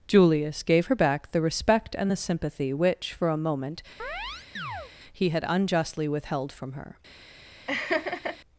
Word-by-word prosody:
Julius 155 -6 +6
gave 170 +1 +4
her 265 - +3
back 150 - +2
the 170 - +2
respect 220 +8 +2
and 195 - 0
the 195 - +2
sympathy 155 -6 -3
which, 175 +6 +1
for 175 - -1
a 155 -1 +1
moment, 155 -1 -3 1.3
he 185 -3 +1
had 160 -1 -1
unjustly 170 -4 +1
withheld 145 -2 -3
from 130 0 -11
her. 140 - -14
160 Hz, 135 wpm, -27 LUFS, 150-180 Hz, 1.3 s, Julius